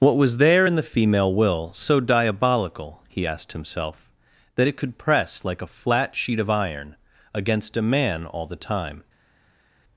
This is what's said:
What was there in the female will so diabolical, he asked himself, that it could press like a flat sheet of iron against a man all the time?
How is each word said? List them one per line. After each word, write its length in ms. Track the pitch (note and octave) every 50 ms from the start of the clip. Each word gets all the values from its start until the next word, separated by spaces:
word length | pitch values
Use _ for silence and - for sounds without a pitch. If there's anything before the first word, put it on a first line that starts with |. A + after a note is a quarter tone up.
What 160 | C3 C#3+ A#2+
was 200 | C#3 C#3 B2+ A#2
there 280 | A#2+ C#3+ D#3+ E3+ F#3
in 140 | F#3+ F#3 E3+
the 140 | D#3+ D3 -
female 440 | - A#2+ A2 G#2+ G#2 G2+ G2 F#2+ F#2+
will 380 | G2+ A2 G2+ F2 E2 E2 E2
so 260 | - - - - D3+ C#3
diabolical, 1040 | B2 A#2 B2 A#2 A#2 A2 G2+ G2+ B2+ B2+ B2+ A#2 G2 E2 - - D#2 D2+ D2+ - _ _
he 180 | - - F2+
asked 280 | D#2+ D#2 D#2+ - -
himself, 580 | - E2 D2+ - - F2 D#2+ D#2 D#2 - _ _ _ _ _ _ _ _ _ _ _
that 120 | - B2+
it 100 | C#3+ C#3
could 220 | - - B2+ A#2+ -
press 460 | - D#3 D3+ B2+ F2+ - - - -
like 180 | G2 F2 -
a 60 | F#2 -
flat 480 | - - - A#2+ A#2+ B2 C3+ - -
sheet 240 | - - - A#2 A2
of 100 | G#2 G2+
iron 460 | G#2+ G#2+ G2+ F2 D2+ C#2+ C#2+ D2+ D2 _ _ _ _ _ _ _
against 440 | - A2 G2 A2+ A2 G#2+ G#2 - -
a 60 | A#2
man 440 | G#2+ A2+ C3 C#3+ C#3 G#2+ E2+ D#2+ E2
all 220 | D2+ - E2+ E2 D#2+
the 80 | -
time? 480 | - - - G#2+ G2 F2 D2 D2 D#2+ - _ _ _ _ _ _ _ _ _ _ _ _ _ _ _ _ _ _